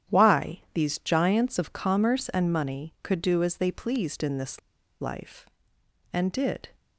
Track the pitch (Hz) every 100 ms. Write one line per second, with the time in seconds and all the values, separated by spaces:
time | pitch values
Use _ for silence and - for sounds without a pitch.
0 | _ 190 214 147 - 160 _ 170 151 -
1 | - 160 175 214 247 - 160 - 190 196
2 | 220 254 - 185 175 170 139 135 156 _
3 | - 180 180 175 175 - 185 - 226 262
4 | 160 - 147 139 131 - _ _ _ _
5 | 123 - - - - _ _ _ _ _
6 | _ 180 185 262 269 - - - _